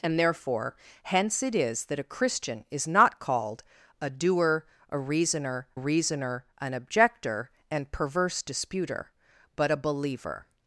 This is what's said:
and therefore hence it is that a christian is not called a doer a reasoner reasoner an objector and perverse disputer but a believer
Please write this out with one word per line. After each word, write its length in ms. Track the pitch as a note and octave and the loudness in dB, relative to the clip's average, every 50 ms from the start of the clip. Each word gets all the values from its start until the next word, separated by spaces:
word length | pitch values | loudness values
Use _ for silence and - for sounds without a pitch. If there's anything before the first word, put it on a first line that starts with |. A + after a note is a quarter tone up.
and 180 | - E3 D#3+ E3 | 0 0 2 4
therefore 560 | E3+ E3 D#3+ - - C3+ B2 A2 A#2 B2+ - _ - - - - _ | 2 2 2 0 -4 -4 -2 -2 -2 -6 -10 _ -20 -20 -20 -20 _
hence 380 | - F#3+ F#3 G3 G#3+ - - | 0 0 0 2 2 -2 -2
it 140 | C4 C4 A3+ | -2 0 0
is 300 | F#3+ C3+ A2+ A2+ - - | 0 0 0 -2 -6 -6
that 140 | - D3 C#3+ | -6 -6 -6
a 40 | C3 | -6
christian 640 | _ - - B3+ B3+ - - - - A#2 G#2+ G2+ _ | _ -2 -2 0 0 0 -2 -4 -6 -8 -8 -10 _
is 160 | C#3+ C#3+ - | -6 -6 -4
not 320 | D#3+ E3 G3+ A#3 - - _ | 2 6 6 6 6 4 _
called 440 | - - C3 A#2 A2 G#2+ A2 - - _ - - - _ _ _ | -2 0 0 0 0 -4 -8 -10 -16 _ -20 -20 -20 _ _ _
a 80 | D3+ C#3+ | -8 -8
doer 560 | C3+ C3 E3 F3+ F#3 F3 E3+ D#3+ D#3 D#3 - _ _ _ - _ | -4 0 2 2 4 4 4 4 2 2 -2 _ _ _ -12 _
a 80 | D3 | -6
reasoner 720 | C#3+ C3+ C3+ D3+ D#3+ E3+ D#3+ - D#3 C#3+ C3 B2+ B2+ C3 _ _ | -6 -2 0 2 2 2 2 0 -2 -2 -4 -4 -6 -8 _ _
reasoner 720 | C3 C3 C#3+ D3+ E3 D#3 - D#3+ C#3+ C3+ B2 B2 B2 _ _ _ _ | -6 -2 0 2 2 2 0 -2 -2 -2 -4 -4 -6 _ _ _ _
an 160 | C#3 C3+ C3 | -6 -6 -6
objector 760 | B2 B2 _ - A3 A3+ A#3+ - _ - B2+ A2 G#2 B2 - _ _ _ _ | -6 -8 _ 6 6 6 6 6 _ -6 -4 -4 -4 -6 -8 _ _ _ _
and 220 | D#3 D3 C#3 _ | -4 -4 -4 _
perverse 500 | - - D#3 C#3 C#3+ F3+ F3+ F3+ - - | -4 -2 -2 0 2 0 0 0 -2 -6
disputer 720 | - - C3 - - _ - F#3+ F3 - - - - - _ _ _ _ _ _ _ _ _ | -8 -6 -6 -8 -6 _ -4 -4 -4 -4 -6 -8 -8 -12 _ _ _ _ _ _ _ _ _
but 140 | - D3+ C#3+ | -2 0 0
a 60 | D#3 | 0
believer 720 | C#3+ C3+ D3+ D3 C#3+ C#3+ C#3+ C3 A#2 - D#2+ B1+ G1+ - _ _ _ _ | 0 0 -2 -2 0 -2 -4 -4 -4 -6 -8 -10 -10 -12 _ _ _ _